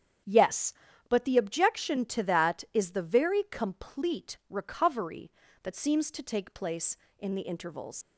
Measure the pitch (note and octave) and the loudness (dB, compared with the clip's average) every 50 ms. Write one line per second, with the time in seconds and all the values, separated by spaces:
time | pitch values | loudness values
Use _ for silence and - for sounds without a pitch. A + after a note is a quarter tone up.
0 | _ _ _ _ _ G3+ G3 A3 F#3+ - - - - - - _ - - - _ | _ _ _ _ _ 6 8 8 8 8 2 -6 -6 -8 -8 _ -20 -20 -20 _
1 | _ _ A#3+ A#3+ - C4+ B3+ B3 G#3 G3+ - D4 F4+ G#4+ G#4+ - - - D#4 B3+ | _ _ 0 0 2 4 2 2 2 2 0 4 4 4 2 0 -4 -2 -2 -2
2 | A#3+ - - A#3 G3+ F3+ F3+ E3 D#3+ E3 E3+ - - _ _ A3+ F#3+ F3 F3+ G3+ | -2 -2 -4 -4 0 2 4 4 4 2 0 -4 -12 _ _ 0 0 0 -4 -6
3 | E3+ D#3+ F#3 B3 D4+ F4 G4+ G#4 G4 _ - - A#3 G3 F3+ _ - - - C#4 | -4 4 4 4 4 4 0 0 -2 _ -4 -4 -4 -4 -6 _ -16 -14 -8 -4
4 | C#4 F4 D#4 F#3 - - - _ _ _ F#3+ G3+ F#3+ - - - D#4 F4 C#4 A#3 | -4 -4 -4 -4 -8 -14 -18 _ _ _ -8 -8 -8 -8 -4 0 0 2 2 0
5 | F3+ D#3+ F3 - - - _ _ _ _ _ _ - F#3+ - - - C#4+ D4 D#4 | -6 -6 -8 -12 -14 -18 _ _ _ _ _ _ -10 -10 -10 -4 0 2 2 2
6 | D4 - - - C4 - A3+ G#3 F#3 - _ - G3 E3+ E3 E3 - - - _ | 0 -2 -6 -12 -10 -4 -6 -6 -6 -6 _ -8 -6 -6 -4 -4 -6 -8 -8 _
7 | _ _ _ _ - F#3+ F#3+ F#3+ - - F3 E3 - E3+ D3 C3 A#2 B2+ A#2+ - | _ _ _ _ -6 -4 -4 -4 -4 -6 -8 -8 -8 -12 -10 -10 -12 -12 -12 -14
8 | - _ _ | -16 _ _